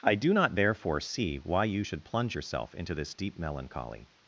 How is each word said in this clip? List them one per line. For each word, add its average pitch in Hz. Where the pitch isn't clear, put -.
I 117
do 139
not, 160
therefore, 98
see 82
why 85
you 101
should 90
plunge 117
yourself 65
into 87
this 73
deep -
melancholy." 67